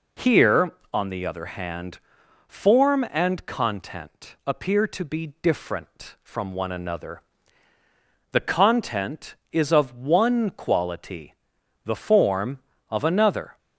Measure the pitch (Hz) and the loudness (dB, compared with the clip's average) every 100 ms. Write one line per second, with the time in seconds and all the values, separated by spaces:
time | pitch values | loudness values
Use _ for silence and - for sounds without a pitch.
0 | _ - 254 220 110 120 175 _ _ 110 | _ -2 4 6 6 4 0 _ _ -4
1 | 98 92 90 82 87 - 87 85 90 - | -4 -4 -6 -6 -10 -8 -6 -6 -8 -12
2 | _ _ _ _ _ - 202 247 277 277 | _ _ _ _ _ 0 4 6 4 2
3 | 254 156 180 185 - - 117 101 - 90 | -2 -2 -2 -2 -8 -2 -2 -2 -10 -12
4 | 78 _ - - - - 180 202 214 - | -14 _ -20 -10 -8 -6 -2 -2 -2 -6
5 | 160 160 160 _ 170 156 - 92 80 _ | -8 -6 -8 _ -2 -2 -4 -8 -8 _
6 | - - _ 123 95 92 92 90 87 85 | -20 -20 _ -8 -6 -4 -4 -4 -6 -8
7 | 80 85 _ _ _ _ _ _ _ _ | -10 -16 _ _ _ _ _ _ _ _
8 | _ _ _ 123 - - 208 240 - 104 | _ _ _ -2 -2 2 4 4 -2 -4
9 | 98 156 - - _ 165 147 160 131 123 | -4 -8 -14 -20 _ -2 4 2 2 -6
10 | 131 175 233 240 214 - - 95 87 87 | 0 2 4 0 -2 -4 0 0 0 -6
11 | - 87 73 _ _ _ _ _ - - | -10 -12 -12 _ _ _ _ _ -6 -6
12 | - 214 113 95 110 135 _ _ _ 110 | 4 4 4 2 -2 -6 _ _ _ -2
13 | 147 185 214 117 80 - _ | 0 2 2 0 -10 -20 _